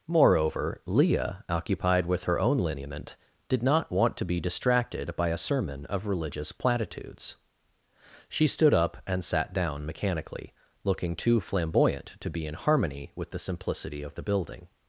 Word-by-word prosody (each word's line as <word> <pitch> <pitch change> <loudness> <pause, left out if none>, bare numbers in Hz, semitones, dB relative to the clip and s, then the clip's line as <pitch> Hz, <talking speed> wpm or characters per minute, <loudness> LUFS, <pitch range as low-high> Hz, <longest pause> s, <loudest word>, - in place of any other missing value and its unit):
Moreover, 145 - +4
Leah, - - +2
occupied 90 +1 +1
with 90 +1 -1
her 90 -1 +1
own 140 +5 +3
lineament, 75 - -4 0.3
did 130 -2 0
not 150 +5 +3
want 115 - +2
to - - -2
be 90 0 -1
distracted 120 -1 0
by 85 0 +1
a 85 - -1
sermon 85 - -1
of 100 +3 -4
religious 75 -6 -2
platitudes. 120 -3 -2 0.9
She 155 - +3
stood 150 0 +5
up 85 0 +3
and 95 -1 -2
sat 80 -3 0
down 75 -6 -2
mechanically, 80 0 -4 0.3
looking 90 -3 -1
too 120 +4 +3
flamboyant 85 -6 +1
to - - -3
be 80 -2 -4
in 75 0 -6
harmony 80 - +1
with - - -7
the - - -5
simplicity 75 0 -3
of 75 - -9
the - - -9
building. 100 -4 -3
90 Hz, 155 wpm, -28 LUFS, 80-115 Hz, 0.9 s, stood